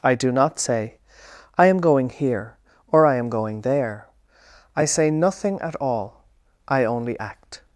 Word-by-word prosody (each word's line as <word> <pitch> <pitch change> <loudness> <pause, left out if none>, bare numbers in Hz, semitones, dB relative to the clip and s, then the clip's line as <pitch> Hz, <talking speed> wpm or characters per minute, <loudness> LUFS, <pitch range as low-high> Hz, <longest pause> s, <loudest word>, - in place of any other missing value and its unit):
I 130 - +4
do 125 +1 0
not 135 +4 +2
say, 115 -2 -2 0.6
"I 180 - +8
am 185 0 +4
going 140 -6 +3
here, 130 -1 -4 0.4
or 155 0 +8
I 140 -4 +4
am 120 -1 -3
going 110 -2 -5
there" 125 -6 -2 0.7
I 150 - +3
say 155 0 +2
nothing 190 +4 -1
at 165 0 -7
all, 120 -7 -5 0.5
I 135 -2 +2
only 120 0 -4
act. 105 -5 -13
130 Hz, 160 wpm, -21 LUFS, 120-155 Hz, 0.7 s, I